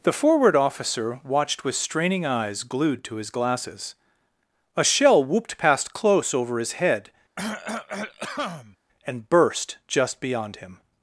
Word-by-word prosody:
The - - +3
Forward 300 - +5
Officer 125 -4 0
watched 145 +2 -1
with 135 -2 -3
straining 175 +2 -1
eyes 115 -6 -2
glued 130 0 -2
to 110 - -9
his 110 0 -8
glasses. 125 +2 -4 0.8
A - - +2
shell 275 - +7
'whooped' 215 +12 -3
past - - +3
close 200 -7 +2
over 120 -1 -2
his 115 0 -3
head, 180 +1 -1 1.9
and 120 -6 -9
burst 175 - +3
just - - 0
beyond 115 -6 -5
him. 95 -1 -19
130 Hz, 130 wpm, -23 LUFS, 120-165 Hz, 1.9 s, shell